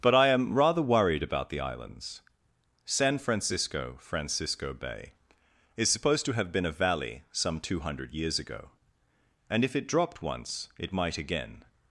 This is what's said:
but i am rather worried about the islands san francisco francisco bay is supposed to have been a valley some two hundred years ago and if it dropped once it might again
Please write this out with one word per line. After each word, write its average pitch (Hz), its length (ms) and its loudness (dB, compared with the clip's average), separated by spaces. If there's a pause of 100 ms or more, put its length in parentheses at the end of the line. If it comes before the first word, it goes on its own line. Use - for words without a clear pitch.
but 123 140 6
i 135 140 8
am 127 240 4
rather 160 280 4
worried 107 400 4
about 69 280 -2
the 71 100 -4
islands 60 600 -8 (640)
san 139 340 2
francisco 80 800 -2
francisco 76 760 -4
bay 62 380 -10 (640)
is 113 120 2
supposed - 360 2
to 131 80 0
have 104 180 -2
been 90 140 2
a 82 60 0
valley 76 600 -2
some 80 280 -2
two 85 220 -4
hundred 67 300 -8
years 80 280 -2
ago - 300 -10 (800)
and 113 160 2
if 131 120 -2
it 139 120 -2
dropped 170 360 0
once 62 460 -6 (100)
it 87 120 -6
might 87 280 -2
again 69 440 -6 (260)